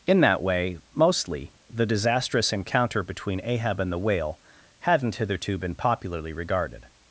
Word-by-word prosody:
In 190 0 +7
that 95 - +6
way, 90 -1 0
mostly, 165 +5 +2 0.2
the 115 0 0
disastrous 115 +1 +2
encounter 105 +2 0
between 95 +1 -5
Ahab 120 -2 -1
and 95 -2 -1
the 85 - -3
whale 100 -6 -1 0.4
hadn't 115 -6 +2
hitherto 100 -3 -2
been 90 -2 -5
popularly 85 -9 -2
regarded. 75 -6 -3
100 Hz, 145 wpm, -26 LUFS, 90-115 Hz, 0.4 s, In